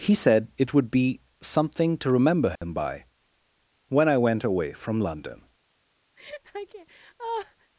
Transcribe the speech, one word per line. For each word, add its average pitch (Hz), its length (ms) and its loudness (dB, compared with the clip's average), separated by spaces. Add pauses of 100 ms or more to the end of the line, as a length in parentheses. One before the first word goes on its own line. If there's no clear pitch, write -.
He 208 140 4
said 110 420 4
it 131 180 -2
would 131 160 4
be 127 300 0 (220)
something 160 560 0
to 135 120 -4
remember 131 380 2
him 85 240 -6
by 71 320 -6 (840)
when 147 180 2
I 147 80 2
went 117 300 0
away 87 260 -2
from 110 300 -4
London." 76 480 -8 (2250)